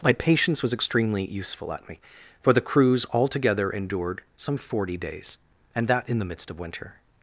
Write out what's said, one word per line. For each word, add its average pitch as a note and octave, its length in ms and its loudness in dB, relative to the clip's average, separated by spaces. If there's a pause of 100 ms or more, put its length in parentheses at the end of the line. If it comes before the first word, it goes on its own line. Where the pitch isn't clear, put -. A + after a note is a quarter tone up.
My C#3 100 6
patience D#3+ 500 2
was B2 120 0
extremely A2 560 0
useful F#2 440 -8
at - 160 -10
me, - 100 -14 (420)
for C3 120 4
the A2 80 6
cruise B2+ 520 4
altogether A#2+ 560 0
endured F#2 520 -4 (160)
some C#3+ 200 -4
forty F#2+ 400 -4
days, F2 400 -10 (380)
and A#2 120 0
that B2 220 0
in A#2 100 0
the G2+ 60 -2
midst - 240 -8
of D#2+ 100 -10
winter. F2 360 -12 (280)